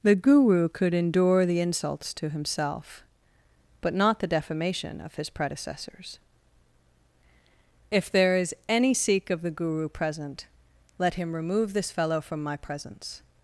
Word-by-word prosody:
The 205 -1 +7
Guru 205 -6 +6
could 175 +2 0
endure 185 +2 +4
the 175 -1 +1
insults 175 -5 -3
to 155 - -5
himself, 150 -1 -5 0.8
but - - -2
not 215 +4 +3
the 190 - -2
defamation 160 +2 -3
of - - -14
his - - -7
predecessors.' - - -8 1.7
If 200 -3 +1
there 185 -1 +5
is 180 -2 0
any 245 +4 +4
Sikh 200 -4 +2
of 175 -2 -2
the 175 - -3
Guru 160 -1 -4
present, 150 -3 -6 0.5
let 180 -1 0
him 170 -2 -5
remove 195 +6 -1
this 205 -3 -2
fellow 160 -2 -1
from 155 0 -8
my 145 0 -5
presence.' 145 - -11
175 Hz, 145 wpm, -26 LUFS, 160-190 Hz, 1.7 s, The